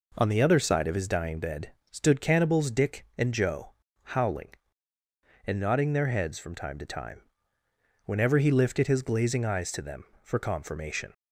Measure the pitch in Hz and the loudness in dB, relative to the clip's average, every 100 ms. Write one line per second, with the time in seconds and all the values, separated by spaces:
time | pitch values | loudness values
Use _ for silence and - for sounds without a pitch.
0 | _ - 110 107 147 165 - 82 78 95 | _ -2 2 4 6 4 4 2 2 -2
1 | 95 90 82 80 82 76 76 _ _ - | -2 -2 -2 -4 -6 -6 -10 _ _ 0
2 | 156 139 - 165 165 160 147 117 139 - | 2 2 4 2 4 2 0 0 -2 -2
3 | - - 123 117 92 73 - _ _ _ | -16 -4 -2 0 -2 -2 -12 _ _ _
4 | - 131 117 71 - - _ _ _ _ | -6 -2 -2 -4 -10 -20 _ _ _ _
5 | _ _ _ _ - 101 98 127 147 147 | _ _ _ _ -6 -2 0 2 2 0
6 | 143 113 82 80 - 90 73 73 73 - | 0 0 -2 -6 -12 -10 -10 -10 -10 -10
7 | 58 - _ _ _ _ _ _ _ _ | -10 -14 _ _ _ _ _ _ _ _
8 | - 104 120 147 147 131 127 - 139 131 | -6 0 4 4 4 4 4 2 2 0
9 | 127 113 117 127 117 95 87 - 73 67 | 0 0 0 0 -2 -2 -4 -8 -10 -12
10 | - _ - 120 - 82 - 78 78 - | -16 _ -4 -4 -2 -4 -4 -8 -6 -8
11 | 50 _ _ | -10 _ _